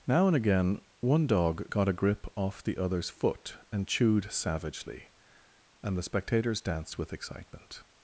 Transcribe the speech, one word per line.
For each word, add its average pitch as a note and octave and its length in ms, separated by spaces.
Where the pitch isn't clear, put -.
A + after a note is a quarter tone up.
Now E3 200
and F3+ 80
again G2 460
one D3 260
dog F2 460
got G2 180
a F#2+ 60
grip G2 420
off F#2+ 260
the - 160
other's F2+ 320
foot - 480
and G2 160
chewed G#2+ 440
savagely, D#2+ 800
and G2 140
the F2+ 60
spectators A2+ 600
danced D#2+ 360
with D#2+ 160
excitement. - 720